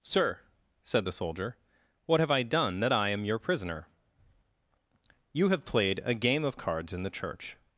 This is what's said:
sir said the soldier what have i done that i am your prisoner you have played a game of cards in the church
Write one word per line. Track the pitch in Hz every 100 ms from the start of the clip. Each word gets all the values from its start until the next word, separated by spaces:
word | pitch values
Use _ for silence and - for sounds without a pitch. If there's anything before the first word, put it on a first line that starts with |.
sir | - 196 143 - _ _ _ _
said | - 117
the | 92
soldier | - 87 82 101 - _ _ _ _
what | - 160
have | 156
i | 139
done | 117 156 127 92
that | 120
i | 120 101
am | 101
your | 104 110
prisoner | - 170 90 80 - _ _ _ _ _ _ _ _ _ _ _ _ _ _
you | 147 190
have | 180
played | - 120 98 98
a | -
game | 117 120 143
of | 147 -
cards | - 82 82
in | 90
the | 95
church | - 87 - - - _